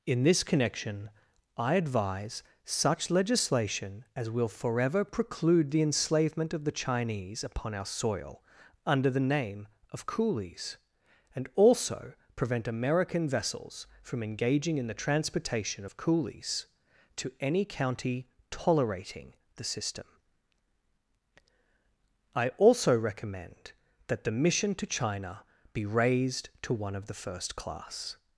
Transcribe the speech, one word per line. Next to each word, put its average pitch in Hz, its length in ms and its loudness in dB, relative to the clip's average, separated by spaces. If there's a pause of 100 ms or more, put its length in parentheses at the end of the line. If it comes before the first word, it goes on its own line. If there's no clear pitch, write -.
In 123 160 2
this 175 200 6
connection 107 680 0 (460)
I 123 180 2
advise 107 680 0 (220)
such - 480 0
legislation 123 920 0 (100)
as 113 160 -4
will 117 160 2
forever 127 580 0
preclude 170 640 2
the 156 140 2
enslavement 156 720 0
of 151 100 -6
the 147 60 0
Chinese 113 720 -4
upon - 320 -6
our 98 100 -6
soil 92 560 -4 (420)
under 135 280 4
the 131 160 2
name 107 400 -2 (240)
of - 160 -12
coolies, 135 680 -2 (580)
and - 200 -6
also - 600 4 (200)
prevent 117 320 -2
American 151 600 0
vessels - 560 -4 (160)
from 120 220 -6
engaging 139 560 0
in 120 80 -4
the 107 80 -6
transportation 143 920 -2
of 98 140 -12
coolies - 720 -2 (500)
to - 240 -8
any 165 240 0
county 127 640 -4 (220)
tolerating 104 840 0 (240)
the - 80 -12
system. - 420 -8 (2250)
I 123 160 0
also 196 460 8
recommend 101 760 -6 (340)
that - 160 -4
the 113 80 0
mission 175 440 2
to - 120 -6
China 101 560 -4 (300)
be 107 120 -2
raised 123 680 2 (100)
to - 120 -2
one 101 220 -2
of 98 120 -8
the 101 120 -10
first - 380 -8
class. - 640 -10 (180)